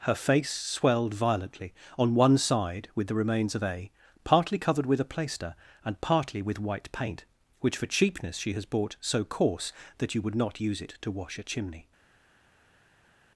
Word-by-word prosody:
Her - - +2
face 140 +1 +3
swelled 120 -6 +2
violently 100 -4 -2 0.2
on 120 -2 +3
one 130 +3 +8
side 105 -7 0
with 110 -3 -1
the 110 - -2
remains 110 -1 +1
of 115 - -3
a, 95 0 -4 0.3
partly 170 +6 +5
covered 155 -6 +1
with 135 +1 +3
a 135 - +1
plaister, 135 - -5 0.3
and 105 -4 -5
partly 145 -10 +1
with 105 +1 -4
white 105 -1 -5
paint, - - -6 0.3
which - - +1
for - - -3
cheapness 100 - +1
she 105 - -3
has 105 -1 -6
bought 105 -2 -2
so - - 0
coarse - - 0 0.3
that - - -2
you 115 - 0
would 110 +1 -4
not 115 -2 -1
use 105 -3 -2
it - - -12
to 110 - -4
wash 95 -1 -7
a 105 - -10
chimney. 90 -9 -6
110 Hz, 180 wpm, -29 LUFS, 100-130 Hz, 0.3 s, one